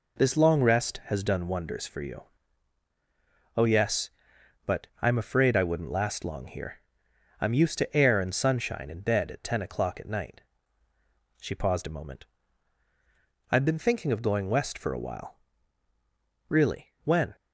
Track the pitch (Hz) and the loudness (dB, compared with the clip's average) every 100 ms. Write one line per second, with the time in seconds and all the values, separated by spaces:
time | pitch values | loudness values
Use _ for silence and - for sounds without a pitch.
0 | _ - 135 151 160 156 120 117 - - | _ 0 2 4 4 6 4 4 0 -10
1 | - 104 98 95 87 92 82 - - 73 | -4 -2 0 0 0 -4 -4 -8 -8 -8
2 | 71 58 - _ _ _ _ _ _ _ | -8 -10 -16 _ _ _ _ _ _ _
3 | _ _ _ _ _ - 117 107 104 - | _ _ _ _ _ 2 4 4 2 -2
4 | - _ _ _ _ _ - 92 - _ | -6 _ _ _ _ _ -4 -4 -4 _
5 | 120 120 - 127 131 110 87 82 78 87 | 0 0 0 2 4 4 2 -2 -4 -2
6 | 104 - - 73 65 - - - _ _ | -2 -4 -6 -8 -12 -10 -12 -14 _ _
7 | _ _ _ _ 107 120 160 - - 147 | _ _ _ _ -2 2 2 0 0 4
8 | 135 104 92 - 135 127 - - 69 82 | 4 4 0 0 0 0 -4 -8 -10 -6
9 | 104 113 82 - - 117 90 - 92 - | 0 0 0 -8 -4 -4 -4 -2 -2 -2
10 | - 104 71 - _ _ _ _ _ _ | -8 -6 -8 -14 _ _ _ _ _ _
11 | _ _ _ _ - 98 98 90 - 76 | _ _ _ _ -10 -2 0 0 -4 -10
12 | 73 67 - _ _ _ _ _ _ _ | -10 -14 -18 _ _ _ _ _ _ _
13 | _ _ _ _ _ 131 139 160 - 240 | _ _ _ _ _ 0 0 0 -2 0
14 | 147 110 113 101 95 104 - - - 62 | -2 0 0 0 0 -2 -2 -6 -6 -4
15 | 62 58 - _ _ _ _ _ _ _ | -6 -8 -12 _ _ _ _ _ _ _
16 | _ _ _ _ _ 156 131 - - _ | _ _ _ _ _ 4 4 0 -12 _
17 | - 170 131 - _ | 0 2 0 -6 _